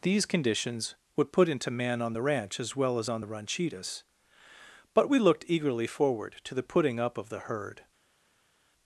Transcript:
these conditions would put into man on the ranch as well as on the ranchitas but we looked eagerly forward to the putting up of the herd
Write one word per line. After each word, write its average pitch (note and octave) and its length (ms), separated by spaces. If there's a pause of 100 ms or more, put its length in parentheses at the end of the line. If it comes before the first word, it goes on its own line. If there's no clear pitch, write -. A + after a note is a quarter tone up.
these F#3+ 240
conditions A#2+ 680 (200)
would C#3+ 160
put F3+ 180
into C#3+ 200
man A#2+ 320
on A#2 120
the A2+ 100
ranch B2+ 380
as A#2 160
well C3 220
as A2 120
on A2+ 140
the G#2+ 60
ranchitas G#2+ 800 (880)
but - 140
we C#4 120
looked F3 280
eagerly C#3+ 380
forward A2+ 580
to - 100
the B2+ 100
putting C#3 360
up A#2+ 180
of G#2 120
the G#2 100
herd G#2 460 (1000)